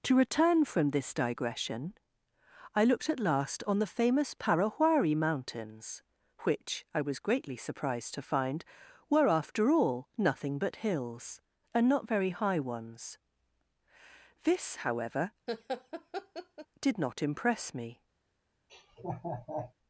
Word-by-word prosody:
To 260 - +5
return 320 +4 +6
from 160 - +2
this 140 -2 -1
digression. 120 - -2 0.8
I 210 - +5
looked 255 +5 +3
at 315 - +1
last 140 - 0
on 205 0 +2
the 215 - +3
famous 245 +5 +2
Parahuari 215 - +3
mountains, 120 -8 -3 0.4
which, - - -2
I 150 - +1
was 140 -2 -3
greatly 210 - -1
surprised 120 0 -5
to 140 - -6
find, 135 +2 -1 0.4
were 300 -1 +6
after 190 - +2
all 135 - +3
nothing 145 -8 0
but - - -2
hills, 125 - -4 0.3
and 235 +1 +5
not 280 +1 +3
very 195 -5 +1
high 190 -1 0
ones. 115 -4 -8 1.2
This, 345 +3 +1
however, 120 - -2 1.5
did 275 -5 +2
not 165 - -3
impress 155 +8 0
me. 120 -1 -9
160 Hz, 115 wpm, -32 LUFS, -, 1.5 s, return